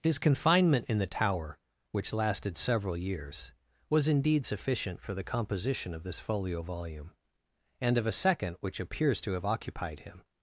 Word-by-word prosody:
His 160 Hz, -3 st, +6 dB
confinement 150 Hz, 0 st, +5 dB
in 110 Hz, -, 0 dB
the 100 Hz, -, +1 dB
Tower, 85 Hz, -7 st, -2 dB, 0.3 s
which -, -, 0 dB
lasted 105 Hz, -4 st, -1 dB
several 100 Hz, -8 st, +2 dB
years, 85 Hz, -6 st, -6 dB, 0.4 s
was 155 Hz, -1 st, +3 dB
indeed 150 Hz, -1 st, +3 dB
sufficient 105 Hz, -4 st, -1 dB
for -, -, -7 dB
the 95 Hz, -1 st, -6 dB
composition 110 Hz, -3 st, -3 dB
of 80 Hz, 0 st, -9 dB
this 90 Hz, -2 st, -2 dB
folio 95 Hz, -6 st, -3 dB
volume, 85 Hz, -2 st, -9 dB, 0.7 s
and 120 Hz, 0 st, +2 dB
of 115 Hz, -1 st, +1 dB
a 110 Hz, -, +1 dB
second 165 Hz, -, +3 dB
which 95 Hz, -, -5 dB
appears 135 Hz, -, 0 dB
to 100 Hz, -, -3 dB
have 90 Hz, +1 st, -4 dB
occupied 90 Hz, -7 st, -4 dB
him. -, -, -17 dB
100 Hz, 165 wpm, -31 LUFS, 90-130 Hz, 0.7 s, His